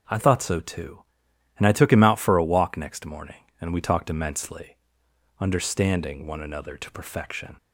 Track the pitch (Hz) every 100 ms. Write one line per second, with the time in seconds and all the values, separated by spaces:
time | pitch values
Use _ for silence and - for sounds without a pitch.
0 | - 113 143 123 - 85 - - 82 -
1 | _ _ _ _ _ _ 101 104 143 113
2 | 110 107 - 90 82 90 85 - 73 -
3 | 78 73 71 - _ _ 85 87 - 85
4 | - 78 78 76 - 82 - _ _ _
5 | _ _ _ _ 98 90 - - 95 90
6 | 78 69 78 78 76 73 76 71 - -
7 | - - - - - - _